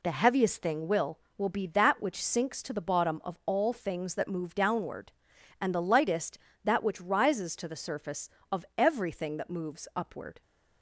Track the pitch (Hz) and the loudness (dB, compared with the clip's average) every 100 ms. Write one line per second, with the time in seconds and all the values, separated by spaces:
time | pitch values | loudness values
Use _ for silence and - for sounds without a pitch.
0 | 175 139 220 254 220 - 170 156 160 208 | -4 4 4 6 2 2 -4 -4 0 0
1 | 147 - _ - 196 196 185 202 220 294 | 0 -4 _ -6 -4 -2 0 4 4 4
2 | 185 - - 240 262 - - 208 170 180 | -4 -4 -2 0 -2 -6 -6 -6 0 2
3 | 170 160 - 175 - 196 214 233 202 180 | 2 -2 -8 -8 -4 0 0 -2 -4 -4
4 | 180 202 - 185 180 - 196 226 165 92 | -4 -4 -2 -2 -4 0 2 2 -2 -8
5 | - _ _ - - _ 190 175 175 233 | -12 _ _ -20 -20 _ -2 0 4 4
6 | 269 165 - - _ _ 208 226 220 190 | 4 0 -2 -14 _ _ 0 2 0 -4
7 | 180 190 269 254 175 - 165 156 - 147 | -2 2 4 2 -4 -8 -10 -8 -6 -6
8 | - 147 - _ _ 190 - - 285 285 | -6 -10 -12 _ _ -6 -4 2 4 4
9 | 175 - 156 151 - 175 156 147 - - | -4 -2 -6 -4 -6 -6 -6 -10 -8 -6
10 | 156 - 76 - _ _ _ _ | -6 -10 -12 -14 _ _ _ _